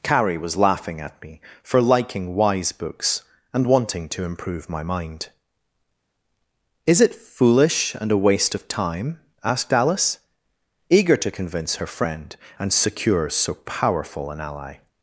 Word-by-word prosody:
"Carrie 85 Hz, -, +1 dB
was 85 Hz, +1 st, -6 dB
laughing 95 Hz, -4 st, +1 dB
at 75 Hz, -2 st, -13 dB
me 80 Hz, 0 st, -18 dB, 0.2 s
for 130 Hz, -, +3 dB
liking 120 Hz, -7 st, 0 dB
wise 100 Hz, -5 st, +1 dB
books -, -, -2 dB, 0.3 s
and 125 Hz, 0 st, 0 dB
wanting 115 Hz, -10 st, +1 dB
to 95 Hz, -, -5 dB
improve 85 Hz, -2 st, -8 dB
my 80 Hz, -3 st, -7 dB
mind. 80 Hz, -2 st, -7 dB, 1.6 s
Is 165 Hz, +6 st, +6 dB
it 230 Hz, -, +6 dB
foolish 140 Hz, -, +2 dB
and 110 Hz, 0 st, -5 dB
a 105 Hz, -, +4 dB
waste 100 Hz, 0 st, +3 dB
of -, -, -8 dB
time?" 105 Hz, -, -5 dB, 0.2 s
asked 120 Hz, +2 st, -1 dB
Alice, -, -, +2 dB, 0.7 s
eager 185 Hz, -1 st, +6 dB
to -, -, -3 dB
convince 85 Hz, -4 st, -4 dB
her -, -, -7 dB
friend 80 Hz, -2 st, -6 dB, 0.2 s
and -, -, -4 dB
secure -, -, +3 dB
so -, -, +3 dB
powerful 70 Hz, 0 st, -4 dB
an 75 Hz, +1 st, -11 dB
ally. 70 Hz, -2 st, -11 dB
90 Hz, 145 wpm, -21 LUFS, 80-120 Hz, 1.6 s, Is